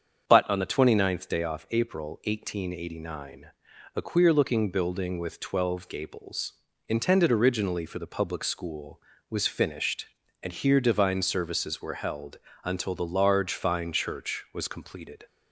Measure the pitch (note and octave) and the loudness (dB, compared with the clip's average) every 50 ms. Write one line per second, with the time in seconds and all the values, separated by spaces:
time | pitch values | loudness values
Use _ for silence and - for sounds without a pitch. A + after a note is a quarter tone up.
0 | _ _ _ _ _ _ A#2+ A2 - - G2+ F#2+ F#2+ - - - C3 B2+ A2+ G#2 | _ _ _ _ _ _ 8 8 8 4 0 0 0 0 4 4 6 6 6 6
1 | G2 F#2+ F#2 E2+ - _ F#2 E2+ E2 E2 D#2 D2+ - _ A#2 A#2 A#2 - - D#2+ | 4 2 2 -2 -2 _ -2 0 0 -2 -4 -6 -6 _ -2 -2 -2 -2 -4 -8
2 | D2+ D2+ - - _ G#2+ A2 G#2+ - - - G#2 F#2 F2+ F2+ F2 E2+ E2+ E2 D#2+ | -8 -8 -8 -6 _ -4 -4 -4 -6 -8 -6 -4 -4 -4 -6 -6 -8 -8 -8 -8
3 | D#2+ E2 D#2+ D2+ C#2+ C#2 C#2 C#2+ C#2+ - _ _ _ _ - - - - _ - | -8 -8 -8 -8 -10 -12 -14 -18 -20 -20 _ _ _ _ -20 -20 -20 -8 _ -8
4 | - - - E3+ F3+ E3+ D#3+ D3 C#3 - B2 A2+ G#2+ G2 F2+ F#2+ F2 F2 F2+ G2 | -8 0 2 4 6 6 6 4 4 4 2 2 2 2 0 0 0 0 -2 -2
5 | F#2 F2+ F#2 F2 E2+ E2 - - - - - F#2 F2+ F2+ F2+ F2+ F2+ _ - D2 | -2 -2 -2 -4 -4 -6 -6 -8 -8 -4 -2 0 0 0 -2 -4 -6 _ -8 -8
6 | D#2 - - - - - - - - - _ _ _ _ _ _ _ - A2 A2+ | -8 -10 -12 -16 -14 -10 -10 -8 -8 -10 _ _ _ _ _ _ _ -2 -2 0
7 | - - F#3+ F#3+ F3 D3 B2 G#2 A2+ B2+ A#2+ A#2 G2+ F#2 F2+ F2 E2 - - F2+ | 2 2 4 4 4 4 4 4 4 4 4 2 -2 0 -2 -4 -4 -6 -8 -10
8 | E2+ - - - G2+ E2+ F2 D#2+ - - - - F2+ E2+ D#2 D2+ C#2+ C#2+ D2 _ | -10 -8 -2 -4 -2 -2 -2 -4 -4 -6 -6 -6 -8 -8 -8 -8 -12 -14 -16 _
9 | _ _ _ _ _ _ A2 G#2 - - - - - D#2+ D2 C#2+ - - - - | _ _ _ _ _ _ -4 -2 -2 -2 0 0 0 0 0 -4 -4 -4 -4 -6
10 | - _ _ _ _ _ _ _ - F2+ F2 - - C#3 C#3 C#3 B2 A#2+ G2+ G#2+ | -10 _ _ _ _ _ _ _ -10 -10 -8 0 2 4 4 6 4 4 4 4
11 | G2 F#2+ F#2+ F#2+ F2+ - - F#2+ F2 D#2+ E2+ - - - - - - D#2+ D2+ - | 2 2 2 0 -2 -2 -2 -2 -2 -2 -4 -6 -4 -6 -8 -8 -8 -8 -8 -4
12 | - F#2 D#2 D2 D2 C#2+ - - _ - - - - F2+ F#2 F2+ - F#2+ F#2 F2 | -4 -6 -6 -6 -10 -12 -14 -18 _ -20 -20 -8 -6 -4 -4 -4 -4 -6 -4 -4
13 | F2+ E2+ F2 F#2+ G2 G2+ G2 G2 F#2+ F2+ - - - F2+ F2 E2+ E2+ E2+ D#2+ - | -4 -2 2 4 4 6 4 4 2 -2 -6 -2 0 0 0 0 -4 -4 -4 -4
14 | - - D#2 C#2 - - - - - _ _ F2 - - - E2+ D#2 - - F2+ | -4 -4 -8 -8 -8 -8 -8 -8 -10 _ _ -6 -6 -6 -8 -10 -12 -12 -14 -14
15 | E2 - - - - _ _ _ _ _ | -12 -14 -14 -16 -18 _ _ _ _ _